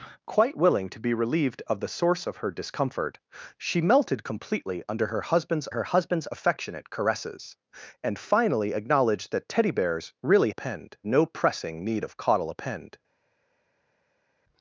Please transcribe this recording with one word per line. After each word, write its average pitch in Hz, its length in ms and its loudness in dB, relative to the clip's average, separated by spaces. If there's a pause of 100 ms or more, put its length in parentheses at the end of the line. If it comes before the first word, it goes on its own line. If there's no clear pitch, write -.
(240)
Quite 233 320 2
willing 127 320 4
to 113 100 -12
be 117 140 0
relieved 123 540 0
of 101 120 0
the 101 80 -2
source 175 380 0
of 107 120 -4
her 110 120 -2
discomfort, 87 680 -4 (400)
she - 220 0
melted 185 420 4
completely 107 640 -4
under 110 160 0
her 104 160 -2
husband's 160 480 0
her 113 160 -2
husband's 175 480 0
affectionate - 580 -4
caresses, - 680 -4 (480)
and 107 160 -2
finally 139 540 2
acknowledged 110 580 2
that 101 160 -2
Teddy 202 240 2
Bears 87 400 0 (100)
really 160 300 4
append 95 560 -8
no 135 200 4
pressing 85 560 -2
need 104 220 -2
of - 140 -10
caudal 92 320 2
append 85 480 -10 (1600)